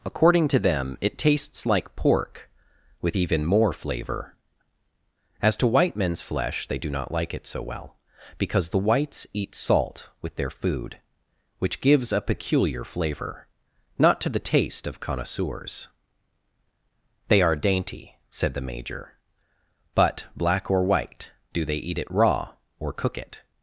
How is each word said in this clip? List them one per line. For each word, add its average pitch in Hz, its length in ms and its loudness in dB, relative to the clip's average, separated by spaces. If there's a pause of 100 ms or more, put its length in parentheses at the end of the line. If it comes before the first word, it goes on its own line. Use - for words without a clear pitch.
According 170 440 4
to 131 100 4
them 69 420 0
it - 160 -2
tastes - 480 2
like 107 300 0
pork, - 540 -2 (520)
with 87 160 0
even 82 300 0
more 98 280 2
flavor. 60 640 -6 (1040)
As 107 160 2
to 127 100 2
white 135 300 2
men's 87 240 0
flesh, 64 460 -4
they 69 120 -4
do 73 120 -4
not 69 200 -6
like 82 220 -2
it - 140 -8
so - 140 -4
well, - 360 -10 (400)
because 95 320 0
the 98 100 0
whites 117 540 0
eat 101 220 -4
salt - 540 0 (120)
with - 140 -8
their 67 160 -4
food, 65 480 -4 (600)
which - 220 -2
gives 131 320 4
a 101 80 2
peculiar 107 640 0
flavor, - 600 -4 (500)
not 156 240 4
to - 80 -2
the 113 120 -2
taste - 460 0
of 67 140 -8
connoisseurs." - 840 -4 (1400)
"They 104 120 6
are 82 140 4
dainty," 92 640 -2 (120)
said - 240 -2
the 65 80 -4
Major. 60 540 -10 (800)
"But, - 400 2
black 90 360 0
or 92 120 4
white, 92 480 0 (220)
do 82 120 0
they 76 120 -2
eat 82 220 -4
it - 120 -6
raw, 95 440 2 (240)
or 73 140 -6
cook - 240 -4
it?" - 260 -12 (200)